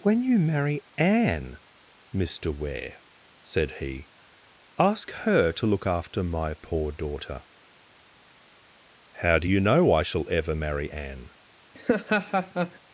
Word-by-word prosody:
"When 215 +4 +4
you 250 -3 +4
marry 145 -3 +1
Anne, 155 - +2 0.5
Mister - - -2
Ware," 75 -1 -8 0.4
said - - -1
he, 65 -1 -9 0.7
"ask 205 +5 +3
her 190 - +3
to 110 - -2
look 100 -2 +1
after 90 +2 -2
my 80 -3 -3
poor 75 -1 -4
daughter." 75 -1 -8 1.8
"How 85 -1 +5
do 90 - -2
you 95 +2 +3
know 100 +2 +6
I - - +5
shall - - -2
ever 80 - 0
marry 75 -1 -3
Anne?" 70 -4 -11
85 Hz, 115 wpm, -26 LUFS, -, 1.8 s, know